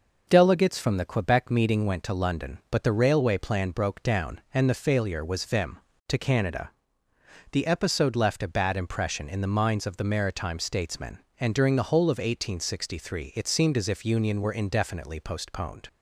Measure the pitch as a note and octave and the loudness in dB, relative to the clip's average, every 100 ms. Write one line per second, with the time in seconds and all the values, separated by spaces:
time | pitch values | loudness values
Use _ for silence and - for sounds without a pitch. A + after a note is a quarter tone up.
0 | _ _ _ F3+ F3+ F3+ F#3 - B2 G2 | _ _ _ 8 8 6 2 0 -2 0
1 | F2 A#2 F#2+ B2 - A#2+ A2+ G#2+ G#2 F2+ | -2 -2 2 2 4 0 2 2 0 -2
2 | - F#2+ F2+ E2+ D2 - _ A2+ B2+ G#2+ | -4 -2 0 -2 -8 -12 _ 0 0 2
3 | B2+ D3+ B2 G2 - G#2 F#2+ F2 G2+ - | 4 4 2 0 0 0 0 0 -2 0
4 | - G2+ C#2+ - _ C3 C3 A#2+ - C3 | 0 0 -2 -8 _ 0 2 2 0 0
5 | G#2+ D#2+ D#2+ F#2 - A2 E2+ - _ _ | 0 -4 -4 -4 -2 -2 -2 -8 _ _
6 | - C3+ - B2+ F#2 - - _ _ _ | -6 -4 2 2 0 -4 -10 _ _ _
7 | _ _ _ - - C3+ D#3+ E3+ F#3 - | _ _ _ -20 -4 -2 0 0 0 2
8 | C#3+ A#2+ G#2+ - F#2+ G2+ F#2+ F#2+ F2+ - | 2 4 2 0 -4 0 0 0 -4 -4
9 | F2+ - D#2 G2 G2 G#2 A2 G#2+ G#2 F2+ | -4 -4 -6 -4 0 0 0 0 -4 -4
10 | G#2 G#2 G2 - F2 E2+ - G2+ E2+ - | -2 0 -2 -2 -6 -6 -4 -4 -4 -8
11 | A#1+ - _ _ A#2+ G#2+ C3+ C3 - D#3+ | -10 -12 _ _ -2 2 2 2 2 2
12 | E3+ C3+ A2+ A#2 - F2 - F#2+ - D#2+ | 2 0 -2 -4 -4 -4 -6 -6 -8 -10
13 | - F2+ C#2+ - - - D#3+ B2+ F#2+ G2 | -8 -8 -6 -6 -2 2 2 2 0 -2
14 | A2+ A2+ A2 G#2 G#2 A2 G2+ A2 G2 F2+ | 0 2 2 0 -2 -2 0 0 -2 -6
15 | D#2 D#2+ - E2 - - E2+ - - _ | -8 -10 -8 -8 -8 -8 -8 -8 -20 _